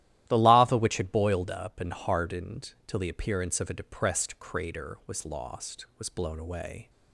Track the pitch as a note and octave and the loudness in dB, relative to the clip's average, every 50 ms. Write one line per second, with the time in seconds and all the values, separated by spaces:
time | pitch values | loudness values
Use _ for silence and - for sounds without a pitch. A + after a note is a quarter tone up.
0 | _ _ _ _ _ - C3 A2+ A2+ A2+ A#2 B2 B2 - C3 A#2 A2 G#2+ - - | _ _ _ _ _ 2 4 8 10 10 10 10 10 6 4 2 2 0 0 0
1 | G2+ F#2 - A2 G2+ G#2 G2 F2+ F2+ - F#2 F2+ F2+ F#2 _ - F2+ F2 - - | -4 0 0 2 4 4 2 2 0 -4 -6 -8 -8 -10 _ -8 -6 -6 -6 -6
2 | - - F#2+ E2+ E2+ E2+ F#2 F2 F2+ F#2 G#2 C3+ - - - _ _ - - G#2 | -2 0 2 2 0 -2 -4 -8 -8 -8 -10 -12 -12 -14 -18 _ _ -6 -4 -4
3 | F#2 E2+ - - - A#2 G2+ F#2 F2+ F2 - - G2 - F#2 - - _ - - | -2 -4 -4 -4 -4 -2 -2 -2 -2 -2 -2 -2 -2 -4 -6 -10 -10 _ -6 -2
4 | - G2 F2 - - - - _ - - - F2 E2+ E2 D#2+ E2 C#2 C#2+ - - | 0 0 0 0 -4 -4 -8 _ -14 -6 -6 -4 -4 -4 -8 -8 -10 -10 -12 -14
5 | - - G2+ - - D#2+ D2+ C#2 A#1+ - - - - - - - - _ _ _ | -12 -8 -8 -8 -6 -6 -6 -6 -6 -8 -10 -12 -12 -12 -12 -14 -18 _ _ _
6 | A2 - _ - F2+ D#2 D#2 D#2 D#2+ E2+ F2 E2+ E2+ E2+ F2 - - _ _ _ | -12 -8 _ -4 -4 -4 -4 -6 -8 -8 -8 -8 -8 -8 -10 -12 -14 _ _ _
7 | _ _ | _ _